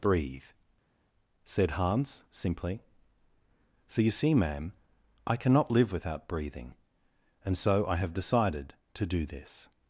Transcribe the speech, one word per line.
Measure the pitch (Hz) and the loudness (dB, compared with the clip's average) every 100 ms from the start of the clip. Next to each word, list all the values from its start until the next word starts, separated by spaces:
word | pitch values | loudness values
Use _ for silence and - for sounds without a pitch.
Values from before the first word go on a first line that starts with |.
"Breathe," | 104 90 69 65 - _ _ _ _ _ _ _ _ _ | 2 2 0 -10 -18 _ _ _ _ _ _ _ _ _
said | - - 90 | -6 0 0
Hans, | 78 90 107 143 - _ | 2 0 0 -2 -8 _
simply. | - 92 85 87 95 _ _ _ _ _ _ _ _ _ _ _ | -6 -4 -2 -6 -8 _ _ _ _ _ _ _ _ _ _ _
"For | - | 2
you | 110 | 2
see, | - 147 | 4 4
ma'am, | 151 80 71 82 - _ _ _ _ - | 4 2 -2 -8 -12 _ _ _ _ -6
I | 117 | -2
cannot | 127 135 - | 4 4 4
live | 117 127 | 4 2
without | 87 85 78 - | 0 -6 -8 -6
breathing, | 82 73 65 62 - _ _ _ _ _ _ | -6 -6 -10 -16 -20 _ _ _ _ _ _
and | - 92 | -2 0
so | 107 98 98 | 2 2 2
I | 87 | -2
have | 92 | -2
decided | 87 - 120 104 76 67 - _ | -2 0 2 2 -2 -10 -20 _
to | - | -6
do | 90 87 76 | -2 -2 -2
this." | 69 - - - _ | -8 -14 -16 -18 _